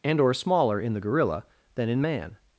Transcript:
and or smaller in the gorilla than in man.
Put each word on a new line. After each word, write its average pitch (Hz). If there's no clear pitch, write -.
and 151
or 127
smaller 131
in 113
the 104
gorilla 104
than 113
in 123
man. 120